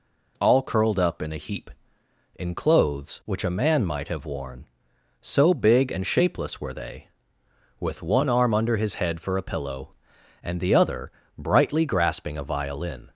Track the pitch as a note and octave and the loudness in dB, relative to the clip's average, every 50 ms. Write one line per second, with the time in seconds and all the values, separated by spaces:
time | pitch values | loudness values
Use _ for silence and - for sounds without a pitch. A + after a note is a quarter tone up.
0 | _ _ _ _ _ _ _ _ G2+ G#2+ B2 C3+ - - - A2 A2 A2+ G2+ F#2 | _ _ _ _ _ _ _ _ 2 4 4 4 2 2 0 2 2 2 2 2
1 | F2+ E2+ - _ D#2+ D#2 D#2 D2+ - - G2+ - - - - _ _ _ _ _ | 2 0 0 _ -6 -6 -6 -8 -6 -8 -8 -8 -8 -14 -18 _ _ _ _ _
2 | _ _ _ _ _ _ _ - F#2 F2 E2+ - - D3 E3 D3+ F2 D2 C#2+ C#2 | _ _ _ _ _ _ _ -6 -6 -4 -4 -2 2 4 4 4 4 2 0 -4
3 | C#2 - - - _ - G2 - - F2+ F2+ F#2+ B2 D#3 D#3+ C#3+ G#2 E2+ D2+ C#2+ | -8 -10 -14 -12 _ -6 -4 -2 -2 -2 -2 0 0 2 2 2 0 0 -2 -4
4 | C#2+ - E2+ D2+ D2+ D#2+ C#2+ C#2 C2+ C2 B1+ B1+ - _ _ _ _ _ _ _ | -4 -4 -6 -6 -6 -6 -6 -6 -8 -10 -12 -14 -18 _ _ _ _ _ _ _
5 | _ _ _ _ - - - C#3+ C#3+ F3 F3+ B2+ G2+ G#2+ A#2 B2+ C#3 C3 - F2+ | _ _ _ _ -8 -2 2 4 4 4 4 4 4 4 6 4 4 0 -2 -4
6 | F#2 - - - F3 F3+ - - D#2+ - - - D2 C2+ C2 - A#1+ A#1 A#1 D#2 | -2 0 2 2 2 2 0 -4 -6 -6 -6 -6 -8 -8 -6 -8 -8 -10 -10 -14
7 | - _ _ _ _ _ _ _ _ _ _ _ _ _ _ _ F2 E2 D2+ - | -16 _ _ _ _ _ _ _ _ _ _ _ _ _ _ _ -4 -4 -4 -4
8 | E2 E2 G2+ B2+ D3+ C#3+ B2 B2 B2 A#2+ G#2+ G#2+ A2+ A#2 A#2 G#2 A2 G#2 - - | -2 2 2 2 4 2 2 2 2 4 2 2 2 2 0 0 0 -2 -2 -2
9 | F#2+ E2+ E2+ E2 - G2 F#2 F#2+ - - - D#2+ C#2+ C#2 C2+ C2+ C2+ - _ _ | -2 -2 -2 -4 -4 -2 -2 -2 -2 -4 -4 -4 -4 -4 -6 -8 -10 -12 _ _
10 | _ _ _ _ _ _ _ _ - E2+ F2+ F2 F#2 F2+ G#2+ D#3+ F#3 - C2+ B1+ | _ _ _ _ _ _ _ _ -6 -6 -4 -2 2 4 4 4 4 2 -2 -8
11 | B1+ - _ _ _ _ _ - D2 D#2+ F#2 B2 D3 - C#3+ D#3+ E3 C#3+ - F2+ | -8 -12 _ _ _ _ _ -8 -2 4 4 4 4 4 2 0 0 2 2 2
12 | E2+ E2 D#2 - _ - D2+ D2+ D2 C#2+ D2 C#2+ C#2+ C#2 C#2+ D2 E2+ E2+ C#2 A#1+ | 2 2 0 -2 _ -6 -6 -6 -4 -4 -2 -2 -2 -4 -4 -4 -4 -4 -6 -8
13 | A1+ A1 _ | -12 -18 _